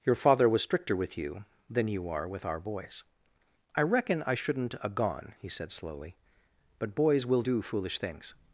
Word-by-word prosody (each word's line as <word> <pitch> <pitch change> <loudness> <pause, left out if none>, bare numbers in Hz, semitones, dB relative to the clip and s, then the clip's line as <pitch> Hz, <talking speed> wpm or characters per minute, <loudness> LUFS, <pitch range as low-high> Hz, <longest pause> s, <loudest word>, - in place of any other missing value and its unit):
Your 125 - +5
father 130 -2 +7
was 115 0 +4
stricter 180 - +1
with 95 -1 -4
you 100 +9 -7 0.2
than 115 -1 +1
you 95 -5 -4
are 85 - -3
with 95 +1 -8
our 80 0 -3
boys." 100 +2 -8 0.7
"I 150 - +4
reckon 190 -1 +3
I 130 - +1
shouldn't 125 -1 -2
'a 105 - -2
gone," 100 - -2
he - - -11
said - - -4
slowly, 80 +2 -7 0.6
"but 110 -2 -5
boys 145 -4 +4
will 125 -1 +4
do 120 -1 +1
foolish 95 -4 -3
things. - - -7
115 Hz, 190 wpm, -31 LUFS, 95-130 Hz, 0.7 s, father